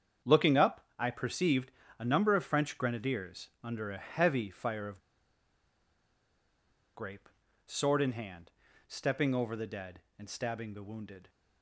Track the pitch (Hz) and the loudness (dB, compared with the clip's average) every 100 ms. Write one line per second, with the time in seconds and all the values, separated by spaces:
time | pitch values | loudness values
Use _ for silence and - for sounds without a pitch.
0 | _ _ 123 151 165 135 208 - _ - | _ _ 6 6 8 6 6 4 _ -4
1 | 120 - 120 - 180 131 127 _ - - | -4 -2 -6 0 2 2 0 _ -20 -6
2 | 120 147 208 202 - 147 147 - 123 117 | 2 4 4 2 2 0 0 -2 -2 -2
3 | 127 120 90 - - _ 120 113 107 98 | -2 -4 -6 -12 -18 _ -8 -6 -6 -8
4 | - - 175 135 101 - 117 107 104 101 | -8 0 2 2 -4 -4 -4 -4 -8 -12
5 | _ _ _ _ _ _ _ _ _ _ | _ _ _ _ _ _ _ _ _ _
6 | _ _ _ _ _ _ _ _ _ - | _ _ _ _ _ _ _ _ _ -10
7 | 101 101 - _ _ _ - - 143 143 | -10 -10 -20 _ _ _ -12 -2 2 4
8 | 139 117 104 87 82 _ _ - _ - | 2 -2 -8 -12 -18 _ _ -20 _ -4
9 | 143 131 143 127 113 113 110 104 92 87 | -2 0 0 0 -2 -4 -6 -6 -10 -14
10 | _ - 104 - 120 113 113 101 101 110 | _ -18 -14 -6 -4 -4 -6 -10 -10 -10
11 | 101 95 92 _ _ _ | -10 -14 -20 _ _ _